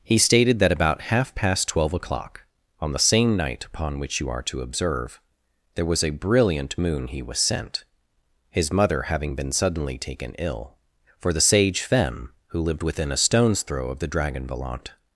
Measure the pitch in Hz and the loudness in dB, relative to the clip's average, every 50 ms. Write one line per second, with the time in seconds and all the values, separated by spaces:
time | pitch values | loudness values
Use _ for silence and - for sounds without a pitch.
0 | _ - 113 110 - - 123 120 120 120 123 104 98 87 85 82 85 78 73 - | _ 4 4 4 6 6 6 6 6 6 6 6 4 4 4 4 2 2 2 0
1 | - - 113 117 135 - _ - - 95 92 - - - - 85 78 76 87 87 | -2 0 2 2 2 0 _ -2 0 0 2 0 -2 0 0 0 0 2 0 -4
2 | - - 69 58 - - _ - - _ _ _ _ _ _ _ 78 76 69 65 | -4 -4 -6 -6 -6 -12 _ -20 -20 _ _ _ _ _ _ _ -4 -4 -2 0
3 | - - 117 113 120 117 107 92 78 67 58 - - - - - 80 76 71 69 | 2 4 4 4 4 4 2 2 0 -2 -4 -8 -12 -16 -8 -6 -4 -4 -4 -4
4 | 71 67 - - 73 65 60 62 - - - 65 64 62 65 - 92 87 73 62 | -6 -6 -6 -4 -4 -4 -4 -6 -6 -6 -6 -6 -8 -6 -4 -4 -2 -2 -2 -2
5 | 60 - - _ _ _ _ _ _ _ _ _ _ _ _ - 85 82 85 78 | -6 -8 -12 _ _ _ _ _ _ _ _ _ _ _ _ -4 0 0 0 0
6 | 80 78 76 73 - 95 117 127 123 98 80 71 69 69 - - 87 85 78 69 | 0 -2 -2 -2 0 2 4 4 4 4 2 -2 -4 -6 -4 -2 0 0 0 -2
7 | 64 62 67 67 - - - - - - - 120 113 113 - - - _ _ _ | -6 -8 -10 -10 -10 -8 -4 -2 0 0 -2 -4 -6 -8 -10 -12 -12 _ _ _
8 | _ _ _ _ _ _ _ _ _ _ _ 98 82 73 - 95 104 98 82 67 | _ _ _ _ _ _ _ _ _ _ _ -2 0 2 2 2 2 2 2 -2
9 | 64 - 82 73 73 73 69 67 69 69 - - 95 92 85 80 73 67 64 65 | -2 -2 -4 -2 -2 -4 -4 -4 -4 -4 -2 0 0 0 0 -2 -4 -4 -6 -8
10 | - - 65 - 65 60 - - 82 85 64 55 - - _ _ _ _ _ _ | -8 -10 -10 -10 -10 -12 -8 -6 -4 -4 -4 -6 -10 -14 _ _ _ _ _ _
11 | _ _ _ _ - 90 82 78 80 - - 104 101 98 92 - - - 127 131 | _ _ _ _ -2 -2 2 2 4 4 6 6 4 4 2 -2 -2 2 2 2
12 | 92 65 60 - 60 - _ _ _ _ - 85 80 82 80 73 80 80 - - | 2 0 -2 -8 -14 -16 _ _ _ _ -4 -2 -2 -2 -2 -2 -2 -4 -2 -2
13 | 78 71 69 - - - - 117 120 113 101 - - - 73 65 64 64 67 69 | -4 -4 -2 -2 0 2 4 4 4 4 2 0 -4 -6 -6 -6 -4 -6 -6 -6
14 | 82 73 - 82 73 73 65 65 65 62 64 62 65 64 62 62 _ - - _ | -6 -4 -2 -2 -2 -2 -4 -6 -8 -8 -8 -8 -8 -8 -8 -10 _ -16 -20 _
15 | _ _ _ | _ _ _